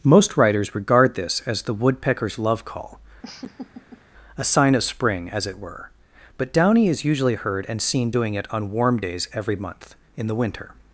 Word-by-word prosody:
Most 195 Hz, +9 st, +7 dB
writers 105 Hz, -2 st, +3 dB
regard 120 Hz, +5 st, +4 dB
this -, -, -3 dB
as 115 Hz, -5 st, -3 dB
the 120 Hz, -, -4 dB
woodpecker's 125 Hz, -2 st, -1 dB
love 110 Hz, -1 st, -1 dB
call, -, -, -13 dB, 1.4 s
a -, -, -6 dB
sign 135 Hz, -2 st, +5 dB
of 115 Hz, -, -1 dB
spring, 95 Hz, -8 st, -2 dB
as 105 Hz, -1 st, -3 dB
it 95 Hz, 0 st, -10 dB
were 90 Hz, -4 st, -15 dB, 0.5 s
but 130 Hz, 0 st, -5 dB
Downy 205 Hz, +5 st, +5 dB
is 150 Hz, -2 st, -2 dB
usually 135 Hz, -5 st, +1 dB
heard 95 Hz, -1 st, -5 dB
and 110 Hz, -2 st, -6 dB
seen 120 Hz, +1 st, +1 dB
doing 115 Hz, -3 st, -2 dB
it 100 Hz, -, -6 dB
on 105 Hz, -3 st, -5 dB
warm 120 Hz, 0 st, +1 dB
days 90 Hz, -2 st, -5 dB
every -, -, -4 dB
month -, -, -13 dB, 0.2 s
in 110 Hz, -, -6 dB
the 110 Hz, -, -3 dB
winter. 115 Hz, -5 st, -5 dB
115 Hz, 180 wpm, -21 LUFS, 105-130 Hz, 1.4 s, Most